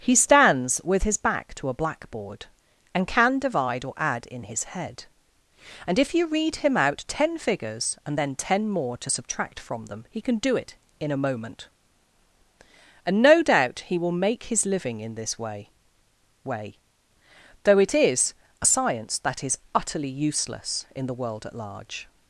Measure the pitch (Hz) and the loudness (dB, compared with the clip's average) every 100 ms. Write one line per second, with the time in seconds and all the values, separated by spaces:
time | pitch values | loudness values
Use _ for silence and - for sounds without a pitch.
0 | - 254 - 285 247 139 123 - 160 190 | 4 4 8 8 8 4 0 -4 0 2
1 | 214 208 233 185 - - 135 123 156 - | 2 2 -2 -2 -8 -8 -6 -4 -4 -6
2 | - 113 98 104 - _ _ _ _ 175 | -12 -12 -12 -14 -18 _ _ _ _ -4
3 | 185 - 240 269 269 180 127 123 135 - | 0 2 2 2 0 0 -2 -4 -8 -4
4 | 156 120 - 123 101 110 - 185 143 - | -2 -2 -8 -14 -8 -8 -8 -8 -10 -12
5 | - _ _ _ _ _ - - - 185 | -20 _ _ _ _ _ -20 -12 0 2
6 | 277 339 339 311 320 - 294 233 139 147 | 2 2 0 0 -2 0 0 4 2 0
7 | - - 311 330 - 202 110 110 - - | -10 -2 0 0 -4 -4 -6 -6 -6 -6
8 | - 147 143 131 - 190 220 190 123 123 | -4 -2 -2 -4 0 0 0 -2 -2 -6
9 | - - - - 190 - - 120 113 104 | -6 -8 -6 -6 -6 -8 -10 -10 -8 -14
10 | 117 226 - 226 269 196 - - _ _ | -10 -8 -2 0 2 0 -2 -20 _ _
11 | 151 139 139 123 113 - - _ _ _ | -4 -2 -2 -4 -8 -14 -20 _ _ _
12 | _ _ _ _ _ _ - _ - _ | _ _ _ _ _ _ -20 _ -20 _
13 | - 202 262 330 311 185 127 - - 180 | 0 6 8 8 6 4 2 -4 -4 -2
14 | 175 175 190 247 - 220 196 190 127 110 | 0 0 0 -2 -4 -2 0 -2 -4 -8
15 | 110 110 110 - 113 104 104 _ _ _ | -10 -8 -8 -8 -8 -10 -16 _ _ _
16 | _ _ _ _ 135 113 104 - _ _ | _ _ _ _ -8 -8 -10 -16 _ _
17 | _ _ _ - - - - 196 196 294 | _ _ _ -20 -20 0 6 6 6 6
18 | 220 127 - - _ _ - 262 254 117 | 4 4 -2 -4 _ _ 2 2 0 -2
19 | 107 - 131 131 135 - - 139 - 165 | -4 -4 -2 -4 -4 -6 -2 -2 -2 -6
20 | 139 131 151 147 - 113 - - - - | -6 0 0 0 -4 -8 -8 -8 -8 -8
21 | 131 123 123 107 - 117 104 98 - - | -6 -4 -6 -6 -10 -10 -10 -12 -12 -14
22 | - _ | -14 _